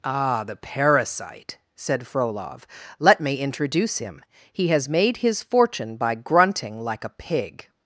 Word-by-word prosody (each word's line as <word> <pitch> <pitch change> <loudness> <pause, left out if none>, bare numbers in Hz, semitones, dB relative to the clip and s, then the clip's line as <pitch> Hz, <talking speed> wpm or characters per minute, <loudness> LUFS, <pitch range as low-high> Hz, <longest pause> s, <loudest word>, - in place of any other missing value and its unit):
"Ah, 130 -4 -1
the - - -10
parasite!" 145 +1 -1 0.2
said 125 -3 -4
Frolov, 115 -8 -5 0.3
"let 190 +4 +7
me 140 -2 -1
introduce 145 - -2
him, - - -12 0.3
he 180 -3 -1
has 145 -4 +1
made 200 +10 +2
his 230 -4 0
fortune 235 - +1
by 115 0 -1
grunting 155 - +2
like 115 -2 -6
a - - -7
pig. - - -6
140 Hz, 145 wpm, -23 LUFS, 120-180 Hz, 0.3 s, let